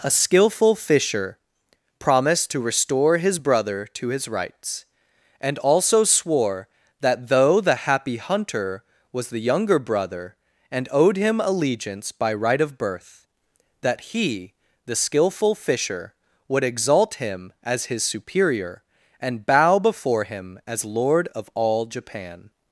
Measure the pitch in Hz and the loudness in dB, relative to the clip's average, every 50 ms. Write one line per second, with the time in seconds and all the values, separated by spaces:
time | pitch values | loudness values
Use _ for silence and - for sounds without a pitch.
0 | - 139 - - - - 185 180 202 220 - - 220 220 220 - - - 151 135 | -2 0 0 0 2 4 6 6 6 4 2 2 2 2 2 0 2 2 2 2
1 | - - - 104 95 95 98 _ _ _ _ _ _ _ _ _ _ _ _ _ | 2 0 -4 -4 -6 -6 -10 _ _ _ _ _ _ _ _ _ _ _ _ _
2 | - 151 135 131 131 147 170 170 - - - 139 117 117 110 - - - 139 131 | 2 2 4 4 4 2 0 0 -2 -4 -4 -4 -4 -2 -2 -2 -2 0 0 2
3 | 143 156 170 170 170 196 190 170 139 143 127 113 104 104 98 98 104 - _ - | 2 2 2 2 0 -2 -4 -2 0 2 2 2 0 -2 -6 -6 -8 -10 _ -8
4 | 127 120 131 139 - 123 110 95 87 - _ _ - - - - _ _ _ _ | -6 -6 -6 -6 -6 -6 -6 -6 -6 -6 _ _ -12 -10 -10 -10 _ _ _ _
5 | _ _ _ _ _ _ _ _ - 135 143 - - 139 151 180 185 - 226 220 | _ _ _ _ _ _ _ _ -6 -6 -4 -2 2 2 2 4 4 4 4 4
6 | 220 - - - - 170 160 139 113 101 95 92 98 _ _ _ _ _ _ _ | 4 4 2 0 2 0 0 2 2 0 -2 -6 -10 _ _ _ _ _ _ _
7 | - 127 127 120 123 113 139 131 135 143 175 220 196 175 131 - - 151 139 135 | 0 0 0 0 0 2 4 4 6 6 4 4 2 0 -2 0 0 0 0 0
8 | - 135 120 113 - - 185 208 208 - - 113 98 95 92 98 _ _ _ _ | 0 -6 -8 -8 -4 -4 -4 -4 -4 -4 -6 -4 -4 -4 -8 -10 _ _ _ _
9 | _ _ - 127 120 - 117 113 110 120 131 175 220 208 185 147 123 - 110 101 | _ _ -8 -8 -8 -6 -8 -2 0 0 0 2 2 2 2 0 2 0 -2 -2
10 | 95 87 95 87 87 92 _ _ _ _ _ _ _ _ 127 127 131 - 139 139 | -2 -4 -8 -12 -12 -14 _ _ _ _ _ _ _ _ -6 -6 -6 -2 2 4
11 | 156 185 180 190 208 220 226 220 - 185 190 185 156 135 123 113 - 107 98 101 | 4 4 4 2 0 0 0 0 -2 -2 0 0 0 -2 -2 -4 -6 -10 -10 -10
12 | - - - _ 117 110 110 104 107 113 127 139 156 147 135 _ 117 101 92 90 | -12 -14 -6 _ -2 -2 -2 0 0 0 2 0 0 -2 -2 _ -4 -4 -4 -6
13 | - - - _ _ _ _ _ _ _ _ _ _ _ _ _ - 127 120 - | -12 -20 -20 _ _ _ _ _ _ _ _ _ _ _ _ _ -2 -2 -2 -2
14 | - - - 226 226 156 113 95 90 98 _ _ _ _ _ _ _ - 117 - | -8 -8 -4 -2 -2 -2 -2 -6 -10 -16 _ _ _ _ _ _ _ -6 -4 -4
15 | - - - 147 165 190 185 - 220 208 214 - - - 131 117 - - 101 90 | -4 0 2 2 2 2 2 0 0 0 0 0 -2 -2 -2 -2 -2 -6 -6 -8
16 | 85 101 _ _ _ _ _ _ _ _ 135 139 131 127 120 117 110 131 143 180 | -10 -14 _ _ _ _ _ _ _ _ 0 0 0 0 -2 -2 2 4 4 4
17 | 220 214 - - 131 107 95 90 92 92 _ _ _ 120 123 123 - - 127 110 | 4 2 -2 -8 -6 -6 -6 -8 -12 -18 _ _ _ -4 -4 -4 -4 -6 -4 -4
18 | - - - 107 _ - - 185 196 170 127 104 90 87 90 _ _ _ _ _ | -4 -4 -4 -8 _ -4 -2 0 2 2 0 -2 -4 -8 -12 _ _ _ _ _
19 | _ _ _ _ - 131 123 110 104 - 139 143 156 170 190 202 196 226 208 - | _ _ _ _ -6 -6 -6 -4 0 4 6 6 6 6 4 4 2 0 -2 0
20 | - 131 120 110 104 - 110 98 92 92 92 - _ - 117 110 - 107 104 113 | -2 0 0 0 0 -4 -8 -10 -10 -14 -18 -18 _ -8 -8 -8 -8 -4 -2 -2
21 | 123 135 156 170 175 - - 113 104 - _ 110 113 110 110 113 117 117 117 127 | 2 2 2 2 0 -2 -8 -10 -12 -8 _ -2 0 0 0 -2 -2 -6 -10 -14
22 | - - - 107 92 87 85 90 98 107 _ _ _ _ | -12 -12 -12 -12 -12 -12 -16 -18 -20 -20 _ _ _ _